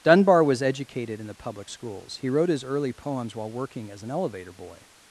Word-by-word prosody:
Dunbar 175 +1 +9
was 140 -3 +2
educated 130 -4 -3
in 110 - -12
the 105 - -13
public 100 -4 -12
schools. 110 -6 -11
He 130 - -4
wrote 155 +6 +2
his 145 -6 0
early 135 0 -2
poems 125 -4 -7
while 110 -1 -8
working 125 -3 -9
as 100 - -16
an 110 - -11
elevator 145 - -5
boy. 90 - -19
130 Hz, 210 wpm, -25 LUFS, 110-145 Hz, -, Dunbar